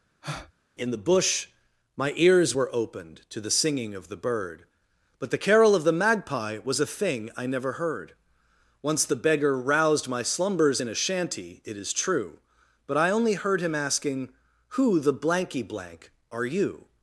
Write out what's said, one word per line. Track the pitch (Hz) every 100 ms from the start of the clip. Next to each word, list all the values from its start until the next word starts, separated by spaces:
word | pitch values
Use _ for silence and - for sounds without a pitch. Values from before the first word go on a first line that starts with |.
| _ _ - - - _ _ -
In | 123
the | 113
bush | 98 185 - - - _ _ _ _ -
my | 143 139
ears | 175 185 165
were | 127 123 123
opened | 110 104 82 80 _
to | 113
the | 107
singing | - 160 139 110
of | 101 87
the | 95
bird, | 127 117 90 78 _ _ _ _ _ _
But | 127
the | 135
'carol | - 220 220
of | 196
the | 156
magpie' | 165 208 226 - 135 107 110
was | 113 131
a | 139
thing | - 196 127 110 -
I | 127
never | 131 131
heard. | 123 170 120 80 _ _ _ _ _ _ _
Once | 143 156 -
the | 131
beggar | 156 151 143 131
roused | 123 151 160 151 127
my | 123
slumbers | 113 - 190 180 151 127
in | 120
a | 101
shanty, | - 185 175 - 87 90
it | - 101
is | 95
true, | - - 165 90 78 _ _ _ _ -
But | 143
I | 170
only | 214 233
heard | 185 196 190
him | 175 151
asking, | 143 - 147 135 127 _ _ _ _
'Who | - 262 175
the | 139
blanky | 131 151 180 180 139
blank | 101 104 90 85 - _ _
are | 113 123
you?' | 180 147 82 - _